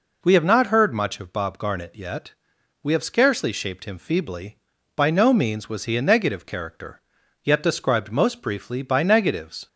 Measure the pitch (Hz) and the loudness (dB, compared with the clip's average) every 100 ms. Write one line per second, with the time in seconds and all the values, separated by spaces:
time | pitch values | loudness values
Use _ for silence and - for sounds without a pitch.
0 | _ _ 170 185 160 233 220 220 208 113 | _ _ 2 4 4 2 4 2 2 0
1 | 101 - 92 107 98 - 104 95 87 107 | -4 -4 -8 -6 -6 -4 -4 -4 -8 -12
2 | 90 131 - _ _ _ _ _ 139 156 | -10 -10 -12 _ _ _ _ _ -4 -2
3 | - - 269 247 131 - 98 92 - 92 | -2 2 2 2 -4 -4 -8 -8 -10 -12
4 | - 170 143 87 98 _ _ _ _ - | -4 -2 -2 -10 -12 _ _ _ _ 0
5 | 147 165 254 240 117 107 - 107 - 117 | 2 4 4 4 2 -2 -6 -8 -2 -2
6 | 147 226 185 98 - 95 82 _ - - | 2 2 2 -4 -8 -8 -8 _ -16 -16
7 | _ _ _ _ - 147 170 - - 117 | _ _ _ _ 0 0 0 -2 0 0
8 | 98 113 226 - 117 101 - 123 135 131 | 0 0 0 -2 -6 -6 -6 -8 -2 0
9 | 175 220 190 90 80 - - | 4 2 2 -4 -8 -16 -18